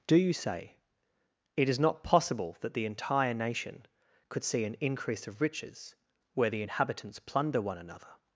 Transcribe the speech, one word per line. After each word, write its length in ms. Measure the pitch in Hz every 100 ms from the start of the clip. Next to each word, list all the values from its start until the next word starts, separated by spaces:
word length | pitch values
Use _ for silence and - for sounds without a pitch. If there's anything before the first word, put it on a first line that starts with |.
| -
Do 80 |
you 180 | 165 185
say, 440 | 165 123 87 - _ _ _ _ _ _ _ _
it 140 | - 135
is 100 | 131
not 240 | 151 -
possible 540 | - 170 - 117 85 -
that 120 | 120
the 120 | 123
entire 480 | 110 107 - 139 127
nation 520 | 117 113 117 - - - _ _ _ _
could 140 | 127
see 200 | - 123
an 120 | 107 113
increase 480 | 139 131 - 107 -
of 140 | 104
riches 540 | 151 - - - - _ _ _ _
where 160 | - 113
the 140 | 107
inhabitants 580 | 107 - 127 - 104 -
plunder 420 | - 139 151 131
one 180 | 101 87
another? 380 | 85 87 - - _